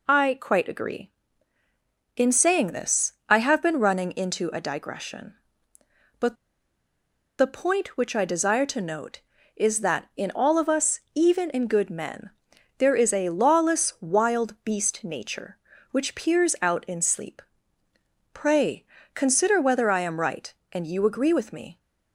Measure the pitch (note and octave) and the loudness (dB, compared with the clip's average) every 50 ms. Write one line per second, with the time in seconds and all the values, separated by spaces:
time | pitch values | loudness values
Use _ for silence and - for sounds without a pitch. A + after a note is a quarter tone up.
0 | _ - C#4 C#4+ C#4 C4+ C4 C4+ - - A3 F3+ - - - - A2 - - - | _ 4 4 4 4 2 -2 -4 -2 0 2 2 2 -2 -6 -8 -8 -8 -8 -10
1 | - _ _ _ _ _ _ _ _ _ _ _ _ _ _ _ _ _ _ _ | -14 _ _ _ _ _ _ _ _ _ _ _ _ _ _ _ _ _ _ _
2 | _ _ _ - B3 B3 B3 - - E4+ F#4 F4 A3+ E3+ - - - - - - | _ _ _ 0 0 2 2 4 4 4 4 2 0 -2 -4 -6 -4 -2 -2 -2
3 | - - _ _ _ - G#3 A3 A3+ C4+ D#4 D4+ D#4 E4+ E4 C#4 G#3+ G3 F#3+ F#3 | -2 -4 _ _ _ 2 2 4 4 2 2 2 2 0 0 2 2 2 2 0
4 | F3+ F3+ - - F#3+ F#3 E3 - F3+ E3 - D#3+ D#3+ D3+ C#3 D#3 - - B2 - | -4 -6 -4 -4 -4 -4 -4 -4 -6 -6 -6 -6 -6 -6 -8 -8 -10 -12 -12 -12
5 | - - - - - - - _ _ _ _ _ _ _ _ _ _ _ _ _ | -12 -14 -14 -14 -16 -18 -20 _ _ _ _ _ _ _ _ _ _ _ _ _
6 | _ _ _ _ - A#3+ A#3 _ _ _ _ _ _ _ _ _ _ _ _ _ | _ _ _ _ -4 -4 -4 _ _ _ _ _ _ _ _ _ _ _ _ _
7 | _ _ _ _ _ _ _ - C4+ C4 - - - F4 F#4+ G4 F#4+ - - - | _ _ _ _ _ _ _ 0 0 0 0 -6 -2 0 0 0 -2 -4 -4 -4
8 | B3 - - A3+ F#3+ F3 F3+ E3+ G#3 G3 G#3+ B3 C#4 C#4 - A#3+ F#3 D#3+ D#3 D3+ | -4 -2 0 -2 -2 -2 -2 0 0 2 2 2 0 -2 -4 -6 -6 -6 -8 -10
9 | - - - - _ _ _ _ _ _ _ - G#3 A3 A3 - A3 F#3 D#3+ - | -10 -14 -18 -20 _ _ _ _ _ _ _ 0 0 0 0 0 0 0 0 0
10 | - _ _ - G3 F3 - - B3 C#4+ D#4+ E4 D4+ D#4+ D#4 D#4 - - - - | -4 _ _ -6 -6 -6 -2 0 2 2 2 2 2 0 0 0 0 -2 -4 -6
11 | _ _ _ D4 E4 F4 F4 F#4+ F4+ D#4+ C#4+ B3+ B3 A3 A3 G#3 G3 - E3 E3 | _ _ _ 2 4 4 4 2 -2 -4 -2 -2 -2 2 2 0 0 0 -6 -8
12 | D#3 - - - - - _ _ _ _ _ _ _ _ _ _ C4 C#4 C#4 A#3 | -8 -8 -10 -12 -16 -20 _ _ _ _ _ _ _ _ _ _ 2 2 4 4
13 | A#3+ G#3 G3 G3 F#3 F3 E3 F3 A3+ C#4 D#4+ E4 E4 D#4+ E4 D#4 - - - _ | 2 2 2 0 0 -2 0 2 4 4 6 4 4 2 0 0 -2 -4 -6 _
14 | F#3+ D#3+ F3 G#3 A3+ A#3 A#3 A#3 A#3 A3+ A3 _ _ A3 G#3+ G3+ G3+ - - - | -6 0 2 2 2 2 0 -2 -4 -4 -8 _ _ -4 -4 -2 -2 -4 -4 -6
15 | - F3 D#3 B2 G#2 - - - - - - _ _ _ - - _ _ - C4+ | -12 -10 -10 -10 -8 -10 -10 -10 -12 -16 -20 _ _ _ -20 -20 _ _ -4 -4
16 | C#4 - - - - E4 E4+ F4 F4 E4 - - F3+ F3 F3 F3 - - F3+ E3+ | -4 -4 -10 -4 -2 2 2 4 2 2 0 0 0 0 0 -2 -4 -8 -6 -4
17 | E3 - - - - - _ - - _ _ _ _ _ _ _ _ _ _ _ | -2 -2 -2 -2 -4 -14 _ -20 -20 _ _ _ _ _ _ _ _ _ _ _
18 | _ _ _ _ _ _ _ - - D4 - - B3+ E3 A#2 - _ _ - - | _ _ _ _ _ _ _ -2 0 2 4 4 4 2 -2 -6 _ _ -20 -20
19 | - _ _ - C#4+ C4+ C4 - F4+ F#4 G#4 F#4 C4+ C4 B3+ B3 A#3+ G#3 G3 F3+ | -20 _ _ 0 0 2 2 2 2 4 2 4 4 2 2 2 2 2 2 2
20 | F3+ E3+ D#3+ E3 E3 C3+ - - - - _ _ _ _ - F3+ E3+ D#3 F3 F#3+ | 0 -2 -2 -2 -2 -2 -2 -4 -14 -20 _ _ _ _ -6 -6 -6 -4 -2 2
21 | G3+ G#3+ G#3 A3 C4 D#4+ E4+ C#4+ A3 - - - - - E3+ _ _ _ _ _ | 2 2 2 2 0 2 2 0 -2 -4 -12 -14 -14 -16 -18 _ _ _ _ _
22 | _ _ | _ _